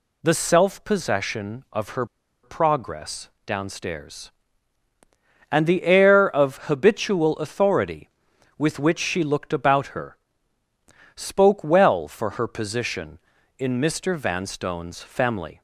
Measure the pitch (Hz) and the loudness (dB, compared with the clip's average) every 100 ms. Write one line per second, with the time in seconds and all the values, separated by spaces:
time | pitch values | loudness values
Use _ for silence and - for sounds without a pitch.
0 | _ _ 151 165 - 170 196 - - 208 | _ _ -2 0 4 4 4 -2 -4 -4
1 | 135 101 - 117 101 117 _ 107 107 - | 0 -2 -2 -6 -8 -10 _ -8 -6 -6
2 | 120 _ _ _ _ - 160 147 95 76 | -8 _ _ _ _ 0 2 2 -4 -12
3 | 76 - - _ - 101 98 - 98 80 | -12 -14 -16 _ -6 -6 -6 -10 -8 -10
4 | 71 - - _ _ _ _ _ _ _ | -12 -18 -20 _ _ _ _ _ _ _
5 | _ _ _ _ _ 147 160 180 170 185 | _ _ _ _ _ 0 2 0 4 6
6 | 196 196 196 143 139 - - 143 196 226 | 8 6 4 2 0 0 -4 2 2 2
7 | - 190 156 151 151 - 202 165 90 78 | -4 0 0 -2 -8 0 2 2 0 -6
8 | - _ _ _ _ - 151 147 147 170 | -16 _ _ _ _ -4 -4 0 0 0
9 | - 190 151 143 - 151 139 139 - - | -4 -2 -2 -2 -2 0 2 2 0 -12
10 | - _ _ _ _ _ _ _ _ _ | -12 _ _ _ _ _ _ _ _ _
11 | - - - - 196 202 151 175 185 92 | -20 -16 -8 4 4 4 2 6 6 4
12 | 76 - 107 - 113 - 104 117 117 - | -6 -6 -6 -4 -6 -4 -6 -4 -4 -8
13 | 78 76 _ _ _ _ 131 123 156 - | -10 -16 _ _ _ _ -4 -2 -2 -2
14 | 190 170 107 90 98 - 95 87 85 - | -4 -4 -4 -4 -6 -6 -6 -6 -10 -14
15 | - - 123 107 78 - | -10 -2 -2 -2 -8 -14